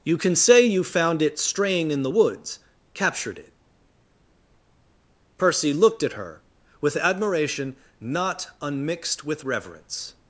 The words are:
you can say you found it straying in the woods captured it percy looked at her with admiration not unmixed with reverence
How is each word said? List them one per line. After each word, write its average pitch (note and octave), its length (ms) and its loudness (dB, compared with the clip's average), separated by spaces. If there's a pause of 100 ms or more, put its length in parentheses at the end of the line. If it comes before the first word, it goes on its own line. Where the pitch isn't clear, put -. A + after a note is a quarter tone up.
you D#3+ 140 2
can F3 180 2
say A#3+ 300 8
you F#3+ 180 2
found E3 380 0
it D3 160 0
straying F#3 540 -2
in C#3+ 100 -2
the C3+ 80 -2
woods C#3+ 540 0 (340)
captured B2+ 440 -4
it - 160 -20 (1800)
percy D#3 360 2
looked A3 300 4
at B2+ 100 -2
her E2+ 300 -14 (360)
with C#3+ 160 0
admiration E3 800 -2 (240)
not E3+ 480 -4 (140)
unmixed D3 600 -6
with D3+ 200 -6
reverence F#2 760 -8 (140)